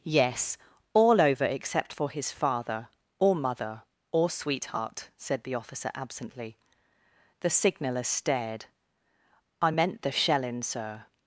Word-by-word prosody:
'Yes, 130 -7 +2 0.4
all 225 -2 +8
over 140 -3 +4
except 135 - -2
for 145 -1 -2
his 145 -3 -4
father, 120 -1 -2 0.3
or 195 0 +6
mother, 120 -7 -4 0.3
or 165 +1 +3
sweetheart,' 135 -8 -4
said - - -4
the - - -5
officer - - -6
absently. 115 -2 -10 0.8
The 175 - +1
signaller 135 -10 +2
stared. 115 -4 -1 1.0
'I 165 -1 +5
meant 165 +3 +1
the 140 - -2
shellin', 125 -6 +2
sir.' 110 -2 -6
135 Hz, 125 wpm, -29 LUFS, 120-165 Hz, 1.0 s, all